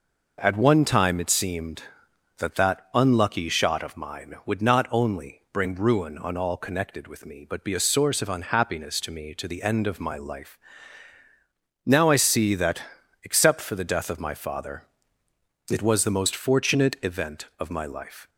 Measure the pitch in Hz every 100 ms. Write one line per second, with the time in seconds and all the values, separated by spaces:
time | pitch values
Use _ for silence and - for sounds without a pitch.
0 | _ _ _ - 101 101 131 156 143 120
1 | 92 87 85 - 98 85 80 78 - _
2 | _ _ _ _ 85 - 95 92 _ 120
3 | 131 120 104 - 82 - 90 80 80 -
4 | 73 71 - 76 - 101 110 123 127 117
5 | 120 92 67 - _ 98 92 90 110 110
6 | 80 76 82 90 90 87 - 90 98 82
7 | 73 73 78 71 73 85 - 90 - 139
8 | 147 127 101 90 87 117 117 80 73 -
9 | - 80 76 76 87 87 104 110 104 -
10 | 80 76 71 69 - - - - - -
11 | - - _ _ _ _ _ _ - 139
12 | 165 139 - 117 107 95 85 87 - -
13 | _ _ - - 160 151 - 98 90 87
14 | - 80 80 71 78 71 67 71 _ _
15 | _ _ _ _ _ _ - 117 104 110
16 | 110 95 95 - - 131 - 143 135 -
17 | 95 90 78 76 - _ 80 85 76 67
18 | - - -